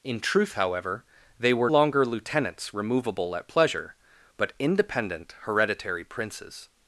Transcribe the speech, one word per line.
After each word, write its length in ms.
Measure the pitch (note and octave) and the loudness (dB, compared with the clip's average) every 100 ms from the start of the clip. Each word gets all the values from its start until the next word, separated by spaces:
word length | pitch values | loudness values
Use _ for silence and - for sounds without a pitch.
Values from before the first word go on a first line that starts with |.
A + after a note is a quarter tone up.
In 160 | - A#2 | -6 -4
truth, 340 | - G3 G#3 | 2 2 2
however, 500 | G#2+ F#2+ F2+ F2+ G2+ _ _ - _ | 0 0 -2 -4 -8 _ _ -20 _
they 140 | A#2+ | 2
were 160 | A#2+ | 4
longer 400 | A#2+ D3+ D3+ C#3 | 4 6 4 2
lieutenants 720 | B2+ A2+ - D3+ G#2+ - - | 0 -2 -2 -2 -2 -6 -10
removable 640 | G#2 G#2+ B2+ A#2+ F#2+ F2+ F2 | -6 0 0 -2 -4 -4 -6
at 120 | - | -2
pleasure, 460 | E3 D#3+ D#2+ D#2+ - _ _ _ - | 2 2 0 -8 -18 _ _ _ -4
but 160 | G#2 - | -4 0
independent 760 | C#3 G3 G3+ B2+ G#2 E2 E2+ - | 2 2 2 -2 -4 -8 -10 -12
hereditary 640 | - G#2 G#2+ G2+ G2+ F2 | 0 2 2 0 -4 -6
princes. 640 | E2+ - A2 - G2 - - _ | -6 -8 -8 -8 -16 -18 -20 _